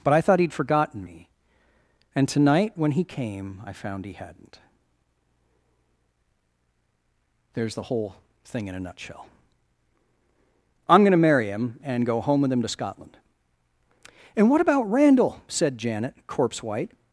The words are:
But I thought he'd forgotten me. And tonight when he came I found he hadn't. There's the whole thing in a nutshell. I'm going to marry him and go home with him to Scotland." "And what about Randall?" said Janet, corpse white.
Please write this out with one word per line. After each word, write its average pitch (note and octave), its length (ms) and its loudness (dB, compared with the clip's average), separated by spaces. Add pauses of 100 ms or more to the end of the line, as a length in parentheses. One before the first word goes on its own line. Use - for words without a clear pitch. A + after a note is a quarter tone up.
But C#3 100 4
I D#3+ 80 6
thought F#3 180 4
he'd E3+ 140 0
forgotten D3 500 -2
me. E2+ 260 -18 (840)
And C3+ 140 0
tonight D3 460 2
when D3+ 180 -2
he E3 120 -2
came G2 600 -10
I G2+ 80 -14
found G2 320 -10
he G2 80 -14
hadn't. - 460 -20 (3000)
There's A2+ 200 -6
the G#2+ 80 -10
whole G#2+ 340 -6 (280)
thing A2 220 -8
in F#2 80 -10
a F#2 60 -8
nutshell. - 460 -14 (1600)
I'm F#3 140 6
going G3+ 80 6
to F#3 60 4
marry D3 320 2
him A2+ 340 -8
and A#2+ 240 -4
go A#2 140 -2
home C#3+ 200 0
with C3+ 120 0
him B2 100 0
to A2 60 -6
Scotland." F#2 500 -12 (1160)
"And A3 120 6
what D4+ 120 4
about C#4 300 0
Randall?" C4 580 4
said C#3 280 -2
Janet, A2+ 380 -4 (120)
corpse - 360 -2
white. A#2 280 -8 (220)